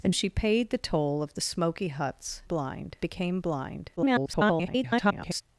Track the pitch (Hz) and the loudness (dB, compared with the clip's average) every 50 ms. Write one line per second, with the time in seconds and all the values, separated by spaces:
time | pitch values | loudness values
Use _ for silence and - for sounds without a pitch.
0 | - 190 175 - - 190 - - - 214 214 233 247 - - - - - - 156 | 4 4 2 4 0 0 0 0 2 4 4 2 2 0 -2 -4 -2 0 0 2
1 | 147 143 143 147 151 147 _ - - - - - 170 170 165 - 196 170 139 143 | 2 2 0 0 -2 -4 _ -6 -6 -4 0 2 0 0 0 -2 -4 -4 -2 -2
2 | 147 131 - - - - - - - - 175 160 135 131 - 127 139 160 - _ | -2 -4 -4 -8 -12 -12 -12 -12 -6 -4 -2 -2 -2 -2 -6 -8 -10 -12 -6 _
3 | - 165 - - 180 175 180 185 175 175 156 135 131 - - - - - _ - | -6 -6 -4 -4 -2 -2 -2 -2 0 -2 -2 -2 -4 -6 -8 -10 -12 -10 _ 0
4 | 214 269 254 - 135 - - - - 190 175 160 175 175 - 254 254 120 226 240 | 2 4 4 2 2 0 2 4 4 4 4 2 0 0 -2 -2 0 2 0 2
5 | - 208 196 196 - - 170 - _ _ _ | 2 2 2 2 -4 -6 -6 -6 _ _ _